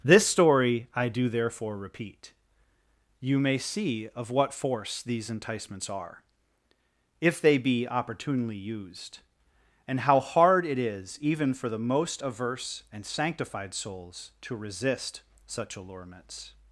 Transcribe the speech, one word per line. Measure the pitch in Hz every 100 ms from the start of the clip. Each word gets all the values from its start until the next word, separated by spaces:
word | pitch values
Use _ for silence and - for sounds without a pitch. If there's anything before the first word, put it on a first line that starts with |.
This | 120 190
story | - - 165 135 123 120 123
I | - 123
do | 110 123
therefore | 117 117 - 110 101
repeat, | 98 - 104 - - _ _ _ _ _ _ _ _ _
you | 127 139
may | 139 131
see | - 208 196 110 110
of | - 117
what | 127 139
force | - 139 117 98 -
these | 120 117 107
enticements | 110 - 110 - 98 -
are, | 98 85 - _ _ _ _ _ _ _ _ _ _
if | 165 170
they | 151 143
be | 127 120 120
opportunely | 123 120 104 - 131 117
used, | 104 98 110 92 90 - - _ _ _ _ _ _ -
and | 131
how | 131 135
hard | - 170 175 185
it | 170 131
is | 117 101 95 -
even | 147 156 139
for | 131 123
the | 110
most | 117 135 170 -
averse | 139 110 123 127 - - _
and | 107 98
sanctified | - 151 - 123 104 98
souls | - 110 92 87 - - _
to | - 117
resist | 104 95 131 120 - - _ _ -
such | - 104 104
allurements. | 92 92 90 90 _ - - _ _